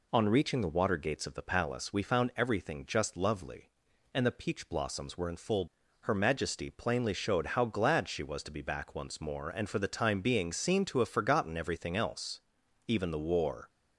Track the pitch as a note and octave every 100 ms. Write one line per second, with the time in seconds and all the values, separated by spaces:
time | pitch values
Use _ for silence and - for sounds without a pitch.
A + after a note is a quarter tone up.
0 | _ B2 G#2 B2 D3+ C3+ F2+ D#2+ F#2+ F2
1 | D#2 D2+ D2+ - - F#2 D#2 B1+ - G2+
2 | F#2+ B2 B2 - B2 G2+ - D2 C#2 A2+
3 | G#2 E2+ G2 G#2 C2+ A#1+ - _ _ _
4 | _ C#3 B2 - - D#3 - D#2+ C2+ -
5 | C#2+ - F2 E2+ - G#2 E2+ _ _ _
6 | - G2+ G#2 C3+ G2 - C#2+ - A#2+ A#2+
7 | A#2 F2+ - F2+ D#2 - A#2+ G#2 A#2 D#3+
8 | G2 - C#2+ C#2+ - D2+ C#2+ D2 - D2+
9 | C#2 - D2+ C#2+ D2+ E2+ G#2 A2 G2 -
10 | A2+ G2+ A#2+ A#2+ E2+ E2+ - F#3+ G3 C3
11 | A2 - G#2+ D3+ D#2+ E2 E2 E2 E2+ F#2
12 | F#2 - - - _ _ _ _ - A2
13 | F2+ D#2 D#2 F2 D2+ A#1+ - _ _